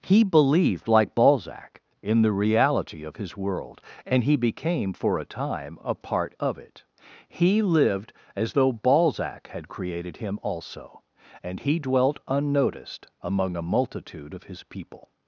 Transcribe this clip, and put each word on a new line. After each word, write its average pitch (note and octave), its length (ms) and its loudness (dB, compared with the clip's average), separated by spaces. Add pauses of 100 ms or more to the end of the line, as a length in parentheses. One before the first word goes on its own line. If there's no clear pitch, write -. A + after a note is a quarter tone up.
He G#3+ 220 4
believed D3+ 640 4
like A2 280 4
Balzac A#2+ 680 2 (200)
in A2 200 2
the A2 100 4
reality G#2+ 720 0
of D2+ 140 -10
his G2+ 200 -8
world F#2+ 440 -6 (240)
and B2+ 180 2
he C#3+ 120 4
became A#2+ 580 -2
for F#2+ 260 -2
a D2 60 -6
time E2+ 580 -8
a A#2+ 120 -2
part - 440 -4
of B2 180 -4
it. - 260 -20 (440)
He G3 340 2
lived C#3 520 2 (220)
as A2 180 -2
though C3+ 180 2
Balzac B2+ 760 0
had E2+ 200 -10
created F2 500 -6
him G#2 240 -4
also, - 600 -10 (420)
and F#2 160 -8
he D#3 200 0
dwelt C3 500 0
unnoticed C#3 800 -2 (140)
among F#2 360 -2
a E2+ 60 -4
multitude F2 680 -4
of F#2 120 -14
his F#2+ 180 -14
people. - 460 -14 (180)